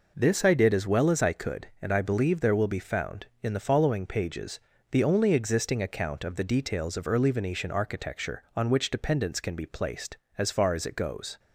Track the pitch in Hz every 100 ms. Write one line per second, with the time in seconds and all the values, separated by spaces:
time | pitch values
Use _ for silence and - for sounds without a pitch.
0 | _ - 131 202 190 156 110 101 98 107
1 | 156 165 98 82 - 62 - - - 98
2 | 98 104 143 175 117 104 104 95 - 101
3 | 62 101 - _ 117 101 - 139 156 104
4 | 92 113 85 - 52 - _ _ _ 135
5 | 120 196 220 147 107 113 - 123 95 -
6 | 80 71 87 87 92 127 135 92 82 90
7 | 85 117 135 123 98 90 90 98 107 -
8 | - - - - _ - 117 135 - 123
9 | - 151 95 - - 82 78 - 82 -
10 | - - _ - 101 - 98 82 - -
11 | 80 53 - - _